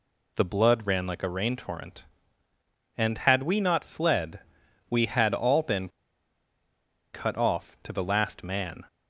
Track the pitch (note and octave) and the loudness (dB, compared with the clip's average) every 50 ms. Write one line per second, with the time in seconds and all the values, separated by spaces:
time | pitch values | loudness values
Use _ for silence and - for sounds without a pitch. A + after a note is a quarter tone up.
0 | _ _ _ _ _ _ _ - G2 F2+ G#2 G2+ A2 A#2 A#2+ A#2 G#2 G2+ F#2+ F#2 | _ _ _ _ _ _ _ 0 0 0 4 4 6 6 4 4 2 -2 0 0
1 | F#2 F2+ F2 - - F#2 F2+ F#2 G2+ A#2 B2 B2 - - F2 E2 - F#2 - - | 0 -2 -4 -4 -4 -4 -2 -2 -2 -2 -4 -4 -6 -8 -8 -8 -8 -12 -16 -18
2 | - - _ _ _ _ _ _ _ _ _ _ _ _ _ _ _ _ _ - | -20 -20 _ _ _ _ _ _ _ _ _ _ _ _ _ _ _ _ _ -2
3 | A2+ A2+ A2 - - C3+ C3 C3 C3+ D#3 G3 G#3+ G3 F#3 E3+ D#3 - - - - | -2 0 -2 2 4 4 4 4 2 0 0 0 2 0 0 0 -2 -8 -6 -2
4 | D#3+ E3+ C3+ F#2+ E2 D#2+ D#2+ - - _ _ _ _ _ _ _ _ _ A#2+ A#2+ | 0 2 2 2 -2 -4 -10 -16 -18 _ _ _ _ _ _ _ _ _ 2 2
5 | A#2 A2 - B2+ A2+ G#2+ G#2 - A#2 B2 C3+ D#3+ D3+ - G#2+ F#2+ F#2 F2+ _ _ | 2 2 2 2 2 2 2 0 2 2 2 2 2 0 -2 -2 -2 -6 _ _
6 | _ _ _ _ _ _ _ _ _ _ _ _ _ _ _ _ _ _ _ _ | _ _ _ _ _ _ _ _ _ _ _ _ _ _ _ _ _ _ _ _
7 | _ _ - - - A2+ - - A#2+ A2 F2 E2+ - - - _ _ - G2 G2 | _ _ -16 -4 -4 -4 0 2 2 2 2 0 -4 -10 -20 _ _ -6 -4 -4
8 | F#2 F#2 G2+ G#2+ A2 - - - - F2 F#2+ G2+ F#2+ F2 - F#2 - - _ _ | 0 2 2 2 2 0 -4 -10 -8 -6 -4 -4 -4 -6 -8 -12 -16 -20 _ _
9 | _ | _